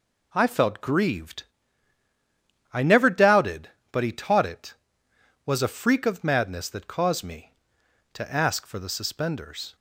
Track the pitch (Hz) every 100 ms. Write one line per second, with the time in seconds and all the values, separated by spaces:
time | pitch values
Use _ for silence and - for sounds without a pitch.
0 | _ _ _ 180 240 - 113 - - 151
1 | 202 92 80 - - _ _ _ _ _
2 | _ _ _ _ _ _ _ 123 143 226
3 | 247 180 196 208 113 80 80 _ _ 123
4 | 120 - - 208 87 82 - - _ _
5 | _ _ _ _ - 131 123 - 233 262
6 | 240 185 160 135 98 87 - 101 - -
7 | 180 170 87 80 - _ _ _ _ _
8 | _ - 113 135 156 - - 104 92 -
9 | 107 - 160 135 76 - - _